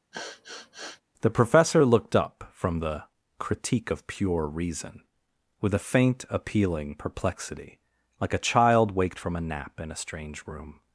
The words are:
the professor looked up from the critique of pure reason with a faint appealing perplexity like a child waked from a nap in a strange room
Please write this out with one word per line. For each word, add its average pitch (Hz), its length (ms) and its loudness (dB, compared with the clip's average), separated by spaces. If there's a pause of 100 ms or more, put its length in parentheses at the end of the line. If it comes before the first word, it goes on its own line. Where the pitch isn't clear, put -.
(1200)
the 113 80 4
professor 156 560 6
looked 117 280 4
up - 380 0
from 85 280 -4
the 78 240 -6 (340)
critique - 540 -4
of - 160 -6
pure 85 400 -2
reason 82 560 -6 (560)
with 101 120 0
a 98 60 0
faint 127 500 2
appealing 82 680 -2
perplexity - 840 -8 (400)
like 98 140 -4
a 98 60 -2
child 117 540 4
waked 92 280 -2
from 87 160 -6
a 85 60 -4
nap 76 400 -8
in 80 100 -8
a 78 60 -12
strange 76 500 -12
room 73 340 -14 (140)